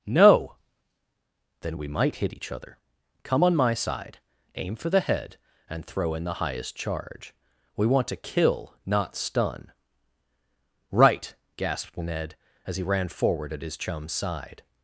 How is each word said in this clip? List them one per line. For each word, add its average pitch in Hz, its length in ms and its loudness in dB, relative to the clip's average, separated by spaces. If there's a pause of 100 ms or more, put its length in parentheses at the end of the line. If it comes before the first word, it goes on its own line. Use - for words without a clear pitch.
"No! 147 520 6 (1040)
Then 80 160 -4
we 76 100 -6
might 90 280 0
hit 95 180 -2
each - 180 -12
other. - 280 -10 (440)
Come 143 220 2
on 180 120 4
my 127 180 4
side. - 460 -6 (360)
Aim 90 220 -6
for 170 140 -4
the 190 100 6
head, 76 380 -2 (300)
and 82 160 -6
throw 85 280 -2
in 82 120 -2
the 87 100 -2
highest 65 420 -4
charge. - 580 -8 (400)
We 107 120 2
want 127 220 2
to 117 80 -6
kill, 95 680 0
not 101 320 0
stun!" - 560 -4 (1160)
"Right!" 110 440 4 (220)
gasped - 400 -4
Ned, 80 400 -6 (300)
as 95 100 -4
he 95 60 -4
ran 92 260 0
forward 78 440 -2
at 73 100 -8
his 80 140 -8
chum's 78 360 -8
side. 78 520 -6 (200)